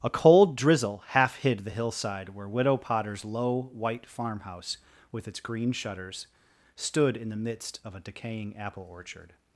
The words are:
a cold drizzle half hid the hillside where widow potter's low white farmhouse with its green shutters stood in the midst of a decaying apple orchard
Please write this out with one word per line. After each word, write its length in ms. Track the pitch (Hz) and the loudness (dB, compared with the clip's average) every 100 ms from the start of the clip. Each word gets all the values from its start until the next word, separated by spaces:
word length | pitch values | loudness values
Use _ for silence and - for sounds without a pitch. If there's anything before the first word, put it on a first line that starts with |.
a 60 | 113 | -2
cold 480 | - 160 175 196 123 | 8 10 10 8 4
drizzle 460 | 139 160 110 101 - | 4 4 2 -6 0
half 260 | 131 127 | 4 4
hid 240 | - 135 107 | 2 0 0
the 120 | 101 | -4
hillside 600 | 101 117 - 107 98 95 | -4 -4 -4 -6 -6 -10
where 180 | 101 101 | -12 -6
widow 300 | 113 131 135 | 0 2 2
potter's 440 | - 110 107 101 | 0 -2 -2 -8
low 480 | 107 113 123 127 131 | -8 -2 0 -2 -4
white 320 | 113 113 117 - | -6 -6 -6 -10
farmhouse 720 | - 117 107 98 87 - - _ - _ | -8 -6 -6 -10 -12 -12 -12 _ -20 _
with 160 | 113 104 | -10 -10
its 120 | - | -12
green 320 | - 113 120 | -8 -2 -2
shutters 540 | 123 107 92 92 92 - _ _ _ _ | -2 -6 -10 -12 -14 -16 _ _ _ _
stood 400 | - - 160 143 | -10 -4 2 2
in 140 | 110 113 | 0 -6
the 80 | 107 | -6
midst 420 | 117 110 - - | -6 -6 -12 -12
of 100 | 110 | -14
a 60 | 95 | -12
decaying 560 | 95 - 117 110 104 107 | -14 -12 -10 -8 -10 -10
apple 320 | 101 98 90 | -10 -10 -16
orchard 460 | 87 90 87 82 _ _ | -16 -18 -18 -20 _ _